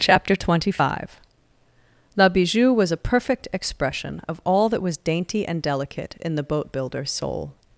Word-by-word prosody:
CHAPTER 190 +1 +6
twenty 175 +1 +1
five - - 0 1.1
La 190 -2 +8
Bijou 190 +7 +4
was 210 -7 +4
a 165 - 0
perfect 245 +7 0
expression 145 -7 -4
of 160 +1 -6
all 195 +5 +4
that 230 - -1
was 180 -3 -2
dainty 175 +6 -2
and 170 -1 -4
delicate 140 -2 -4
in 165 -2 -3
the 145 - -1
boat 150 +1 -3
builder's 135 +1 -4
soul. 70 - -5
175 Hz, 160 wpm, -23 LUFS, 150-195 Hz, 1.1 s, La